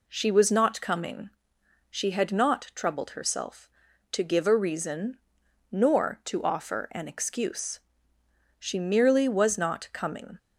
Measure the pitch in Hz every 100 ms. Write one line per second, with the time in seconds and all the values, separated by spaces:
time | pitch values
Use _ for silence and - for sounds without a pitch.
0 | _ - 226 196 208 214 220 - - 175
1 | 170 - 202 _ _ _ _ _ _ -
2 | 202 190 196 196 269 - - - 175 147
3 | - - - - - - _ _ _ _
4 | _ - 170 170 170 220 190 160 165 151
5 | 220 262 _ _ _ _ _ 190 254 302
6 | 87 - - 185 - 156 - 107 - -
7 | 151 - - - 226 - - - _ _
8 | _ _ _ _ _ _ - 190 180 208
9 | 247 262 269 196 220 214 165 - - -
10 | 165 - - 175 _